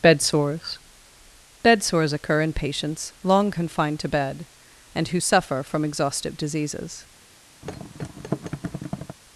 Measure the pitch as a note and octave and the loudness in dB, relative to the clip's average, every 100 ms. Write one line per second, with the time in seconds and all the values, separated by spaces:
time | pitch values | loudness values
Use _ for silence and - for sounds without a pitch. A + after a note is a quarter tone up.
0 | E3+ D3+ - D3+ C#3+ D#3+ - - - - | 8 6 4 2 0 -2 -8 -14 -18 -20
1 | - - - - - - A#3 A3+ - E3+ | -20 -20 -20 -20 -20 2 4 4 4 2
2 | D#3 D3 - D3+ D#3+ - C#3+ - D3 D#3 | 2 0 0 2 2 0 -2 -4 -4 -6
3 | - - F#3+ G3 G3+ E3+ E3+ - D3+ D3+ | -10 -6 4 4 4 0 -2 0 0 -2
4 | D#3 D3 C#3 C#3 E3 - - - - - | -2 0 -2 -6 -14 -20 -20 -20 -8 -4
5 | D#3+ F3 - G3 - C3 C#3 D#3+ D3+ D3 | 0 0 4 4 4 -4 -2 -2 -2 0
6 | C#3+ - D#3 - D3+ D#3 D3 - E3+ - | -2 -2 -6 -6 -4 -2 -4 -6 -10 -14
7 | - - - - - - - - - - | -18 -20 -20 -20 -20 -14 -12 -12 -16 -12
8 | - - - - - - - - - - | -12 -12 -6 -6 -4 -8 -8 -8 -10 -10
9 | - - - | -12 -18 -20